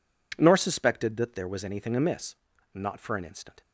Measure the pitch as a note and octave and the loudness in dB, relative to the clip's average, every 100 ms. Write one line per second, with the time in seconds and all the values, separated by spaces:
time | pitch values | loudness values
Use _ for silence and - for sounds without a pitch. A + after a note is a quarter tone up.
0 | _ _ _ - D#3 F#3 - - B2 - | _ _ _ 4 6 6 4 2 0 2
1 | A2+ A2 A#2 F#2+ F2+ F#2+ G2 G2+ A2+ A#2+ | -2 -2 -4 -4 -6 -6 -6 -6 -2 0
2 | D#3+ B2+ - - _ _ _ G2 G2 - | 0 -2 -10 -14 _ _ _ -6 -6 -6
3 | - G#2+ E2 F2 - - _ | -6 -6 -6 -14 -18 -20 _